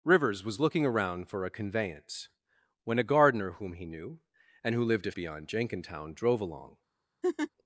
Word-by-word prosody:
Rivers 130 - +5
was 110 -1 -6
looking 160 +1 +3
around 95 -9 0
for 95 -3 -4
a 95 - -6
conveyance, 100 -7 -5 0.6
when 115 +1 0
a 125 - +5
gardener 140 -10 +6
whom 95 0 -10
he 90 +1 -12
knew, 80 - -12 0.4
and 115 -1 +1
who 120 0 +2
lived 115 -4 +1
a 100 - -2
beyond 80 -5 -9
Jenkintown, 85 -8 -5
drove 120 +5 +2
along. 90 -6 -9
105 Hz, 165 wpm, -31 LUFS, 90-120 Hz, 0.6 s, gardener